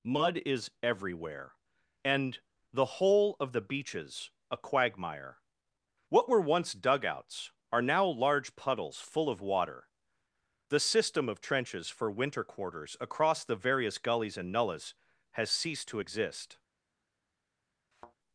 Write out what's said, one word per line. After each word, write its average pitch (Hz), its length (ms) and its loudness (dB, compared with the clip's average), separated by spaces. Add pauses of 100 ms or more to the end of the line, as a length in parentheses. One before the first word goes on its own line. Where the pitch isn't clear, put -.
Mud 156 440 2
is 131 240 0 (120)
everywhere, 85 680 -2 (500)
and 135 340 0 (340)
the 127 140 4
whole 202 540 4
of 135 120 -2
the 120 100 0
beaches 101 680 -8 (220)
a 127 60 -4
quagmire. 90 800 -2 (720)
What 240 220 4
were 233 100 6
once 165 340 2
dugouts 98 760 -2 (220)
are 120 100 4
now 160 240 2
large 143 480 2
puddles 104 460 -2
full 156 280 -2
of 98 140 -2
water. 87 480 -2 (800)
The 147 80 2
system 156 500 2
of 104 120 -4
trenches 120 500 -4
for 110 220 -4
winter 123 320 -2
quarters 82 560 -10
across 156 440 0
the 120 120 -2
various 123 420 0
gullies 117 400 -2
and 90 140 -6
nullahs 101 420 -2 (380)
has 110 180 -2
ceased - 380 -4
to 110 120 -4
exist. 98 600 -4 (1800)